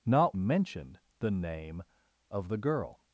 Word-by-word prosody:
Not 140 Hz, -, +6 dB
mentioned 95 Hz, -, 0 dB, 0.2 s
the 110 Hz, -, 0 dB
name 85 Hz, -2 st, -4 dB, 0.5 s
of 100 Hz, -3 st, -4 dB
the 110 Hz, -, -1 dB
girl. 150 Hz, +7 st, -1 dB
100 Hz, 135 wpm, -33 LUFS, 85-135 Hz, 0.5 s, Not